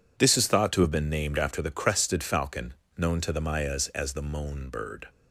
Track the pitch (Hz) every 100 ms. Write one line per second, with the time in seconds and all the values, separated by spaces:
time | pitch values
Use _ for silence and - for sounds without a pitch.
0 | _ _ 135 - - 101 104 - 85 78
1 | 76 78 76 73 71 - 76 - - 101
2 | - 90 - 85 69 - 62 - _ -
3 | 85 85 - 82 80 76 71 71 - 73
4 | 71 73 73 76 73 71 65 60 53 55
5 | - _ _